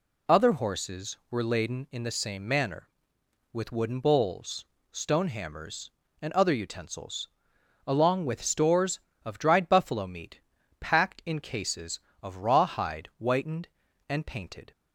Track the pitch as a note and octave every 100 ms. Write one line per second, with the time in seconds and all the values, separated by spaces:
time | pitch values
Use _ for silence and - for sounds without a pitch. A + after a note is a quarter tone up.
0 | _ _ - F3 A#3+ E3 A2 F2+ - F#2
1 | G2 - _ A#2+ A#2 A#2 A2+ B2+ C#3 B2
2 | A#2 - G#2+ G2 G2+ C#3 A#2+ E2 _ _
3 | _ _ _ _ _ A2+ G#2+ A2+ A2+ B2+
4 | D3 D3 G2+ - - - - _ _ -
5 | - D3 F#3 G#2+ E2 D2+ D#2+ - - _
6 | _ _ D3+ - F#3 B2+ F#2+ - D#2+ -
7 | D#2+ - - _ _ _ _ _ - C#3
8 | E3 F#3 D3+ A2 - - D#3 F3 F#3 -
9 | _ _ A2+ G2+ D3+ F3+ F3 F#3+ - A#2
10 | F#2+ F2 D#2+ - _ _ _ _ - E3
11 | F#3 - - D#3 - A2+ F2+ - E2 -
12 | _ _ G2 F#2 G#2+ C#3 F3 - F2 D#2
13 | - _ A#2 C3 D3+ D#3+ E3+ _ _ _
14 | - D3 - A2 F2 - - _ _